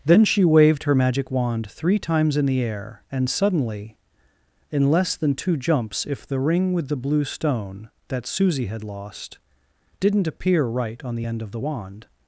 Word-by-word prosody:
Then 170 +9 +8
she 200 -1 +3
waved 155 -3 +6
her 145 -2 +2
magic 130 0 +1
wand 120 -4 -2
three 180 - 0
times 155 -4 +1
in 145 -1 +2
the 130 -1 +1
air, 110 -2 -6
and 130 -1 -1
suddenly, 115 - -1 0.7
in 140 -2 +2
less 170 +3 +2
than 150 -4 0
two 170 +4 -1
jumps, 125 - -1
if 140 -2 -6
the 135 -1 -3
ring 175 +6 +1
with 170 -5 -2
the 150 - -2
blue 145 +3 0
stone, 110 -8 -4 0.2
that 125 -2 -5
Susie 175 -10 +1
had 110 +2 -7
lost, 100 -1 -10 0.6
didn't 200 -2 +2
appear 165 -1 +1
right 120 -1 -4
on 120 -2 -5
the 115 0 -4
end 115 -1 -5
of 110 -3 -8
the 115 - -7
wand. 110 -6 -7
135 Hz, 185 wpm, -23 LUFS, 115-160 Hz, 0.7 s, Then